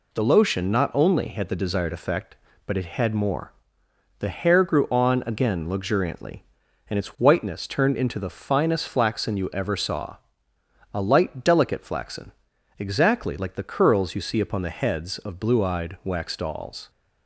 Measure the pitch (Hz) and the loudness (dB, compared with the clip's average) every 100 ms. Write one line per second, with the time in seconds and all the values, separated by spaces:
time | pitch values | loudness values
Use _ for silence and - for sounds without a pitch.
0 | _ - 101 185 220 - 92 113 139 139 | _ -2 4 6 4 0 0 2 2 2
1 | 170 160 85 98 95 92 92 92 85 85 | 2 2 -2 -4 -4 -2 0 0 -2 -4
2 | - 90 - - _ _ - 95 87 - | -4 -4 -6 -20 _ _ -4 -4 -4 -2
3 | 117 107 104 78 - _ _ _ _ _ | -2 0 -2 -2 -8 _ _ _ _ _
4 | _ _ 101 - 175 180 180 151 - 123 | _ _ -8 -2 2 4 4 2 2 2
5 | 123 127 120 107 123 90 80 95 95 104 | 2 2 -2 0 0 0 -2 -4 -2 0
6 | 90 - 53 - _ _ _ _ _ 101 | 0 -6 -12 -14 _ _ _ _ _ -4
7 | - - 123 170 101 82 - - 139 131 | -4 2 4 4 0 -8 -8 0 0 2
8 | 127 104 92 - - 135 160 160 - 131 | -2 -2 -6 -8 -2 0 2 -2 -2 0
9 | 110 - - 101 92 98 95 98 - 78 | 0 0 -4 -2 -2 -4 -4 -4 -4 -6
10 | - - _ _ _ _ _ _ _ 101 | -6 -14 _ _ _ _ _ _ _ -4
11 | 98 143 185 131 147 170 131 - - 73 | 4 4 4 0 2 4 4 -2 -4 -6
12 | 57 - - _ _ _ _ _ 98 98 | -6 -14 -14 _ _ _ _ _ -4 2
13 | 175 240 95 76 95 - - - 180 104 | 2 2 -4 -4 -6 -6 -10 2 4 4
14 | 90 101 - 110 98 95 90 - 123 80 | 2 -4 -2 -2 0 -2 -4 -2 -2 -2
15 | 87 - 107 87 107 120 95 87 82 92 | -6 -10 -10 -6 0 2 2 -2 -4 -8
16 | 95 87 82 - 80 - - - - _ | -4 -4 -4 -6 -6 -6 -10 -14 -20 _
17 | _ _ | _ _